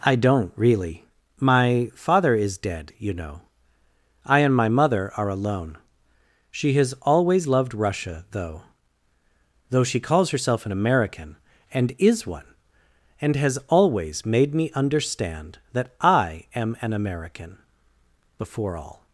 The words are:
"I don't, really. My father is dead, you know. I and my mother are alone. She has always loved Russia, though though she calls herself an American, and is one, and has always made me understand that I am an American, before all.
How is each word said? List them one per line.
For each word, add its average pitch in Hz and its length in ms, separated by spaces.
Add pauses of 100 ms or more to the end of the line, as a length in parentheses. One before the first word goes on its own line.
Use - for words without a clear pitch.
"I 139 120
don't, 123 400
really. 98 500 (340)
My 123 540
father 170 400
is 101 240
dead, 80 400
you 101 160
know. 78 280 (840)
I 139 140
and 143 160
my 117 120
mother 113 480
are 104 140
alone. 95 480 (760)
She 147 220
has 135 200 (100)
always 175 440
loved 131 280
Russia, 92 580
though 82 300 (1080)
though 127 120
she 123 160
calls 170 320
herself 127 340
an 104 60
American, 98 640 (360)
and 123 280
is 220 260
one, 82 300 (680)
and 147 140
has 135 200 (120)
always 110 580
made 123 260
me 160 220
understand 117 840 (140)
that 123 260
I 101 460 (100)
am 113 260
an 113 100
American, 95 680 (760)
before 104 400
all. 78 380